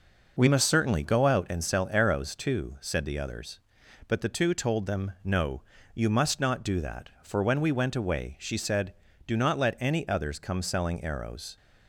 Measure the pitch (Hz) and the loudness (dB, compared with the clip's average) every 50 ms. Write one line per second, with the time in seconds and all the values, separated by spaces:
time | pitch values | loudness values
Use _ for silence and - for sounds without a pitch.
0 | _ - - _ _ _ _ - 127 135 143 127 - - - 160 - 135 104 76 | _ -20 -20 _ _ _ _ 4 6 6 6 4 4 4 4 2 4 2 0 0
1 | 73 80 110 117 135 139 131 101 87 - 90 85 82 - - 95 92 92 104 107 | 2 2 2 4 4 4 4 2 0 -2 -4 -4 -2 0 0 0 0 2 2 4
2 | 113 107 80 69 69 65 - - - 143 131 101 67 60 67 71 - - - 80 | 4 4 2 0 -2 -8 -10 -6 -2 -2 -2 -2 -4 -6 -10 -12 -10 -4 -4 -2
3 | 73 71 71 71 71 64 60 58 57 - - - _ _ _ _ - - - - | -2 -2 -4 -4 -4 -6 -6 -10 -12 -14 -16 -18 _ _ _ _ -20 -20 -20 -20
4 | - - - - - 110 - - 170 170 170 - - 120 113 110 98 95 101 95 | -4 -2 -2 -2 -2 -6 -2 0 0 0 0 0 0 0 0 0 0 -2 -2 -2
5 | 98 98 92 - - 98 98 92 80 71 67 64 - - - - - - - - | -2 -4 -8 -8 -2 0 2 2 2 0 -4 -8 -12 -18 -20 -20 -20 -14 -2 0
6 | 113 110 107 120 147 147 - - 139 127 127 - 107 104 95 90 76 65 58 60 | 2 2 4 2 2 0 0 0 0 0 0 -2 -2 -2 -2 0 -2 -4 -8 -10
7 | - - - - - - - 101 98 107 131 143 151 160 139 123 127 127 120 127 | -14 -16 -20 -20 -14 -2 -2 2 2 2 2 2 2 0 2 0 0 0 -2 -2
8 | 107 90 82 69 60 62 69 - - - 113 107 - - 107 101 98 92 - - | 0 0 0 -2 -2 -6 -10 -12 -8 -6 -4 -4 -2 0 0 0 0 -2 -8 -18
9 | - - - _ - - 113 113 123 147 160 135 135 117 - - 120 135 151 165 | -20 -20 -20 _ -6 -2 0 2 2 2 2 2 2 0 0 0 -2 0 0 0
10 | - - 101 85 76 73 73 - - - 92 92 90 - - 92 87 85 85 60 | 0 0 -2 0 0 -2 -6 -6 -6 -4 -4 -2 -2 -2 -2 0 0 0 -2 -2
11 | 73 82 76 64 58 57 60 - - - - _ _ _ _ _ _ | -4 -4 -4 -4 -6 -8 -10 -12 -14 -14 -16 _ _ _ _ _ _